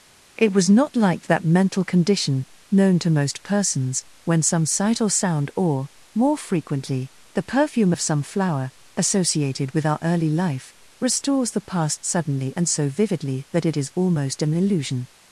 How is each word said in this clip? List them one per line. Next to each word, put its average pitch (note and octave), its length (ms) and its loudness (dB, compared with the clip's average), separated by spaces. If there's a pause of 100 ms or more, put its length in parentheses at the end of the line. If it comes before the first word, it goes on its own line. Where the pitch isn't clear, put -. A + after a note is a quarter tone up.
(380)
It G#3+ 160 2
was F#3+ 160 4
not B3+ 260 4
like G3 280 2
that E3+ 200 2
mental F3+ 400 2
condition, E3 640 0 (240)
known G3 300 4
to E3+ 100 0
most C#3+ 320 0
persons, C#3 640 -2 (180)
when E3 200 2
some D#3+ 240 0
sight A3 340 0
or G#3+ 80 0
sound D#3 460 0
or, C#3+ 340 -2 (240)
more C#4 240 2
frequently, C3+ 720 -4 (240)
the G3 80 0
perfume A#3+ 500 2
of E3+ 120 0
some D3+ 200 0
flower, D3 520 -4 (240)
associated D3 760 0
with D#3 140 -2
our D3+ 160 0
early E3 300 0
life, D#3 420 -2 (260)
restores B3+ 520 0
the G#3 100 -4
past D#3+ 420 -4
suddenly C#3 540 -2
and F3 100 0
so D3 220 0
vividly C#3 640 -2
that E3 160 0
it D#3 100 0
is C#3 180 -4
almost E3 460 0
an D#3 140 0
illusion. E3 520 0 (240)